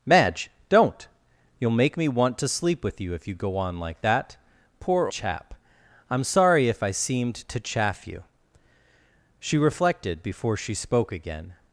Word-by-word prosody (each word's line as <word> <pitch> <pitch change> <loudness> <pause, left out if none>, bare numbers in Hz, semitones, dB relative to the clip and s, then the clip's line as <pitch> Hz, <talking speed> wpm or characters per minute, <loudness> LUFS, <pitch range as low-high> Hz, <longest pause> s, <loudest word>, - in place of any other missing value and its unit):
"Madge, - - +5 0.2
don't! - - +5 0.5
You'll 115 - +1
make 125 +5 +3
me 165 -2 0
want 125 -2 +1
to 140 - -1
sleep 175 +5 0
with 105 - -5
you 90 -3 -6
if 85 - -10
you 100 - -6
go 95 +1 -5
on 90 -2 -3
like 85 -1 -9
that. - - 0 0.4
Poor 180 -1 +1
chap! - - -6 0.6
I'm 125 +1 0
sorry 175 -6 +5
if 110 -2 -1
I 100 - 0
seemed 120 +3 -1
to 125 - -8
chaff 105 -3 -2
you." - - -13 1.2
She 155 - 0
reflected 150 - +1
before 105 +4 -3
she 110 - -6
spoke 115 +2 0
again. 85 0 -10
115 Hz, 165 wpm, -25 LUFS, 95-135 Hz, 1.2 s, Madge